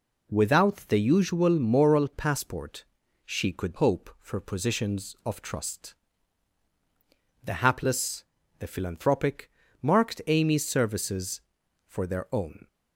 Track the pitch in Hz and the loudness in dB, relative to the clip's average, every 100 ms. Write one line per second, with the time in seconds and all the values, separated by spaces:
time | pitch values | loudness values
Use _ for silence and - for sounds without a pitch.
0 | _ _ _ 104 104 147 202 - - 107 | _ _ _ 2 4 6 4 0 0 2
1 | 107 185 180 170 175 165 113 127 151 151 | 4 2 2 2 2 2 2 4 4 4
2 | 143 - 151 139 - 82 73 - _ _ | 0 -2 -2 -2 -6 -10 -10 -16 _ _
3 | _ _ - - 98 - 92 - 147 87 | _ _ -10 -4 -4 -4 -8 2 2 2
4 | - - - - - 95 120 - 104 98 | -8 -20 -10 -10 -6 -4 -2 -2 -2 -4
5 | - - 120 - - 80 - - - _ | -6 -10 -10 -8 -8 -8 -8 -12 -18 _
6 | _ _ _ _ _ _ _ _ _ _ | _ _ _ _ _ _ _ _ _ _
7 | _ _ _ _ - 87 127 123 131 127 | _ _ _ _ -8 2 2 2 -2 -2
8 | - - _ _ _ _ 87 - 90 87 | -4 -8 _ _ _ _ -10 -6 -6 0
9 | 143 139 143 - - _ _ _ 127 202 | 0 2 0 -4 -20 _ _ _ 2 2
10 | 226 - - 156 156 151 - 135 113 101 | 2 -4 0 2 4 2 0 0 0 -2
11 | - 95 92 - _ _ _ _ _ - | -4 -6 -6 -10 _ _ _ _ _ -6
12 | 92 92 - 120 82 - - _ _ | -4 -4 -2 -4 -4 -12 -20 _ _